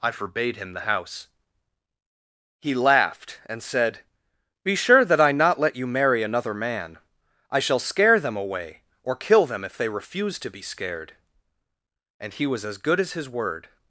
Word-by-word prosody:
I 120 - 0
forbade 115 +4 -5
him 95 -3 -11
the - - -8
house. - - -4 1.3
He 145 - -3
laughed, 135 +2 +3
and 115 +1 -10
said: 115 -2 -1 0.6
'Be 195 +1 0
sure 250 +6 +7
that 155 -10 +4
I 150 -1 +7
not 155 +3 +3
let 155 -2 +1
you 125 0 -6
marry 130 -2 +2
another 110 +1 -3
man. 105 -7 -6 0.5
I - - +1
shall - - +1
scare 225 +3 +5
them 110 - -5
away, 95 -3 -8 0.2
or 130 - -3
kill 215 +11 +5
them 95 - -7
if 95 - -10
they - - -2
refuse 185 - -6
to - - -8
be 100 0 -17
scared.' - - -8 1.1
And 105 -1 -11
he 145 - -3
was 130 -6 -3
as 105 -1 -8
good 140 - 0
as 190 -2 -2
his 160 -4 -7
word. 120 -2 -6
120 Hz, 175 wpm, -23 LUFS, 105-155 Hz, 1.3 s, sure